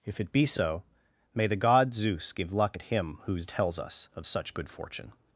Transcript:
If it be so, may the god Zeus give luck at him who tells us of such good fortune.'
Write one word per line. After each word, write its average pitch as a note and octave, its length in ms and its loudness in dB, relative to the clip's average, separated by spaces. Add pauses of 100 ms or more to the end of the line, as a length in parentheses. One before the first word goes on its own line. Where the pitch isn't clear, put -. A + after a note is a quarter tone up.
If G2+ 140 -6
it G2 120 -4
be C#3+ 140 4
so, F2 380 0 (500)
may A2 140 2
the G#2 80 2
god B2 380 6
Zeus G#2 400 -2
give F2 200 -4
luck G#2 240 2
at - 80 -12
him F2 420 -2
who F#2+ 160 -2
tells E2+ 380 -2
us - 360 -8
of F2+ 120 -8
such - 280 -4
good - 160 -6
fortune.' E2+ 440 -12 (240)